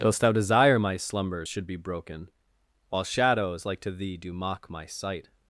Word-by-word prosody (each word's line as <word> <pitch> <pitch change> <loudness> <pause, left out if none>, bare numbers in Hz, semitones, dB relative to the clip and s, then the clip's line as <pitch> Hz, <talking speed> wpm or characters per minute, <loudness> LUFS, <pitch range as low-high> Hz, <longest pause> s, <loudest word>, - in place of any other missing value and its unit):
Dost 110 -1 +3
thou 115 -1 +7
desire 115 +5 +6
my 95 -3 0
slumbers 90 -5 -4
should 95 +2 -6
be 95 - -7
broken, 85 -1 -9 0.6
While 95 0 -1
shadows 105 -9 +2
like 95 -2 -5
to 100 - -6
thee 95 0 -7
do 90 +1 -11
mock 95 +1 -6
my 80 -1 -11
sight? - - -7
95 Hz, 185 wpm, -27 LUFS, 90-105 Hz, 0.6 s, thou